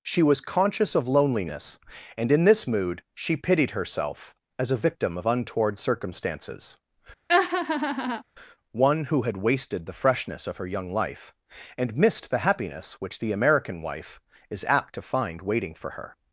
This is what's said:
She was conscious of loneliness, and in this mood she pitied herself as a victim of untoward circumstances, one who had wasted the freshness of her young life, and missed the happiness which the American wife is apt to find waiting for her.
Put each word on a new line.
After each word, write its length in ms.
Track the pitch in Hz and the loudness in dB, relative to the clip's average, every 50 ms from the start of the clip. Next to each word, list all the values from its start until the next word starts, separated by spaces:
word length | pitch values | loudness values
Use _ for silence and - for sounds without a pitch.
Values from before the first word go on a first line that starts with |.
| _ | _
She 200 | - - 180 165 | 0 2 4 6
was 180 | 147 143 135 | 6 4 4
conscious 540 | - - - 180 190 208 - - 220 - - | 2 -2 0 2 2 2 2 0 -2 2 2
of 120 | 170 123 | 0 2
loneliness, 680 | 123 131 143 143 143 123 107 90 80 73 71 - - - - _ - - - - - - | 4 4 4 6 6 2 0 0 -2 -4 -4 -6 -6 -6 -8 _ -20 -18 -18 -18 -12 -4
and 140 | - 117 117 | -2 4 4
in 120 | 143 156 170 | 6 6 8
this 220 | 196 214 - - | 6 6 6 2
mood 380 | 131 113 104 95 90 90 - _ _ _ | 0 0 2 2 0 -2 -4 _ _ _
she 240 | - - - 165 | -8 -2 -2 -2
pitied 340 | 143 - - 185 160 139 - | -2 2 2 4 4 2 2
herself 640 | - 104 87 - - - 76 73 67 - - - _ _ _ _ _ | 0 -4 -4 -2 -2 -2 -2 -4 -4 -8 -16 -20 _ _ _ _ _
as 140 | - 127 117 | -4 0 0
a 120 | 135 113 131 | 0 2 2
victim 320 | 165 - _ 113 92 85 | 0 0 _ -2 -2 -2
of 120 | 87 87 | 0 0
untoward 500 | 113 120 123 113 - - 117 110 107 101 | 0 0 0 -2 -2 0 0 0 0 0
circumstances, 1000 | - - - 120 - - 92 87 - - 90 78 76 - - 57 - - - - _ _ _ _ _ _ - - _ _ _ 349 349 370 - - 370 320 - 320 285 302 285 277 262 254 247 233 220 - _ _ - - - - _ _ _ | -2 -2 -2 -2 0 -2 -8 -8 -6 -6 -6 -6 -6 -8 -10 -8 -8 -8 -8 -10 _ _ _ _ _ _ -20 -20 _ _ _ 2 4 4 2 0 -2 0 -2 -2 -2 -2 -4 -4 -4 -4 -6 -6 -8 -10 _ _ -20 -20 -20 -20 _ _ _
one 340 | - 110 127 139 151 160 151 | 0 2 4 4 4 2 0
who 160 | - 160 139 | 0 0 0
had 160 | 117 123 98 | 0 0 -4
wasted 480 | 95 98 113 135 131 - - 104 90 82 | 0 2 2 2 2 -2 -4 -6 -6 -6
the 100 | 85 90 | -8 -10
freshness 500 | - - 131 123 - - - 80 - - | 2 2 2 4 4 -4 -8 -8 -8 -8
of 120 | - 87 | -8 -8
her 100 | - 98 | -6 -6
young 240 | 92 92 98 92 90 | -4 -4 -6 -4 -2
life, 420 | 92 107 95 73 - - - - _ _ _ _ - - - - - | -2 -2 -2 -2 -4 -12 -16 -20 _ _ _ _ -20 -20 -20 -14 -4
and 180 | - 127 120 107 | -4 -4 -2 2
missed 340 | 131 190 226 - - - - | 4 4 4 4 0 -4 -4
the 140 | - 113 95 | -4 0 2
happiness 560 | 180 202 - 110 82 69 78 - - - - | 0 0 0 -2 -6 -6 -10 -12 -12 -10 -8
which 200 | - 92 - - | -8 -8 -6 -4
the 120 | 120 110 | -2 -2
American 500 | 101 101 117 143 156 139 - - 92 82 | 0 2 4 4 4 2 0 -4 -10 -8
wife 380 | 80 78 71 78 95 - - - _ _ _ - _ _ | -6 -8 -8 -8 -10 -14 -18 -20 _ _ _ -20 _ _
is 160 | 104 98 - | -8 -6 0
apt 260 | - 135 139 - - - | 2 2 0 0 -4 -12
to 60 | - | -12
find 380 | 101 - - 131 120 87 82 82 | -6 -2 -2 -2 -2 -4 -6 -6
waiting 340 | 90 98 107 117 95 80 78 | -4 -2 -2 -2 -2 -4 -10
for 180 | - - - | -10 -10 -10
her. 260 | - - - - - _ _ _ | -10 -10 -14 -14 -18 _ _ _